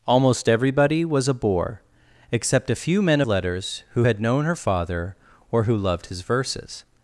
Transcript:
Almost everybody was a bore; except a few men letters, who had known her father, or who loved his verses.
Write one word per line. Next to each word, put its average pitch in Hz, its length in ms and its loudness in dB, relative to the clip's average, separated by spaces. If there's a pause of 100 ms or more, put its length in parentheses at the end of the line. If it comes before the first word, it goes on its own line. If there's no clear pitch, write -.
Almost 127 420 4
everybody 139 560 2
was 139 220 0
a 139 60 2
bore; 104 480 -2 (500)
except - 380 0
a 117 60 0
few 180 260 0
men 156 240 4
letters, 92 560 -4 (120)
who 120 100 2
had 117 180 2
known 123 240 0
her 165 120 -2
father, 87 600 -4 (360)
or 117 120 2
who 113 120 2
loved 95 300 -2
his 90 160 -12
verses. - 640 -6 (200)